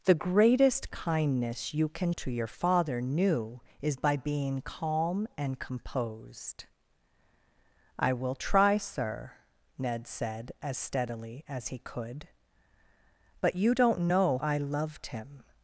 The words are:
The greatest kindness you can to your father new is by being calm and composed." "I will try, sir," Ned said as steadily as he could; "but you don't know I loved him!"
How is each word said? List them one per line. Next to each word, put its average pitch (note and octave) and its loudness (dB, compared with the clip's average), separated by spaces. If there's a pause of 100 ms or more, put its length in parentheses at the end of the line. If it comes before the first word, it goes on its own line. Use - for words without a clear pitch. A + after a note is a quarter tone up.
The F#3 8
greatest A#3 4
kindness C#3 0
you D#3 2
can E3+ -2
to - -4
your A#2 -2
father E3 0
new B2+ 0 (220)
is D3 0
by D3 2
being C3+ -2
calm E3+ -2 (100)
and C3+ -4
composed." A#2 -8 (1300)
"I C3 2
will B2+ -2
try, G3+ 4
sir," A#2 -4 (440)
Ned A#2+ -4
said A2+ -6 (100)
as C#3 -6
steadily A#2+ -4
as C3 -6
he C3 -6
could; B2 -8 (1120)
"but - 0
you G#3+ 4
don't A#3 4
know F3 4
I D3 0
loved D3 -4
him!" B2+ -10 (180)